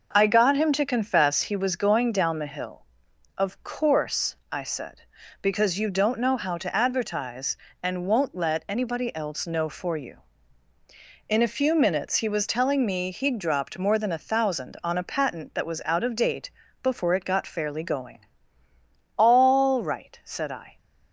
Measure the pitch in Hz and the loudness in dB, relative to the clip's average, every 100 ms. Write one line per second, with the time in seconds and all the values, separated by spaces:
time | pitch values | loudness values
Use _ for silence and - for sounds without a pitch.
0 | _ 208 214 226 247 277 311 285 277 240 | _ 2 6 6 6 4 2 0 0 -2
1 | 208 170 143 - - 202 190 170 202 220 | 2 2 4 2 -4 -2 -2 0 2 2
2 | 247 196 165 160 147 147 117 76 _ _ | 2 0 0 -2 -6 -8 -10 -12 _ _
3 | _ _ _ - 196 - - - 302 226 | _ _ _ -4 -4 -4 -14 -2 2 2
4 | 120 - - - _ 160 165 - 76 - | 2 -4 -6 -8 _ -10 -8 -8 -10 -14
5 | - - - - 196 190 208 175 214 185 | -20 -20 -20 -4 -4 0 0 0 -2 2
6 | 208 247 254 254 190 170 185 196 254 254 | 0 2 -2 0 -4 -6 -4 0 0 -2
7 | - 160 127 123 135 - - _ 185 180 | -4 -6 -8 -8 -8 -10 -14 _ -6 -4
8 | 180 226 285 190 165 160 - 214 233 240 | 0 0 0 -2 0 0 -2 -4 -4 -2
9 | 247 160 151 151 170 165 156 - 180 160 | -4 -4 -6 -6 -4 -2 -2 -4 -4 -4
10 | 117 - _ _ _ - _ _ _ - | -6 -16 _ _ _ -20 _ _ _ -20
11 | - - - 220 233 - 285 330 226 156 | -20 -20 0 2 2 2 2 4 4 2
12 | - - 220 208 196 233 262 285 226 185 | -2 -2 0 -2 -2 0 2 2 2 0
13 | 180 180 277 233 170 143 135 - 196 214 | -4 -2 -2 -2 0 -2 -2 -2 0 2
14 | 208 160 - 226 214 170 127 - 170 175 | 0 -4 -2 0 0 -2 -8 -6 -4 -2
15 | 180 - 277 165 - - 165 160 - 170 | -2 -2 -2 -2 -8 -6 -4 -6 -2 -2
16 | 247 220 202 135 - _ _ _ 262 247 | -2 0 -2 -2 -10 _ _ _ -4 0
17 | 175 185 - 185 - - 151 147 165 143 | 0 0 0 -2 -2 -6 -4 -6 -4 -4
18 | 127 120 _ _ _ _ _ _ _ _ | -4 -18 _ _ _ _ _ _ _ _
19 | _ - 226 247 262 269 269 262 170 123 | _ 4 6 8 8 6 4 2 0 -4
20 | - - - - 151 123 - _ _ _ | -6 -20 -12 -6 -6 -6 -12 _ _ _
21 | _ | _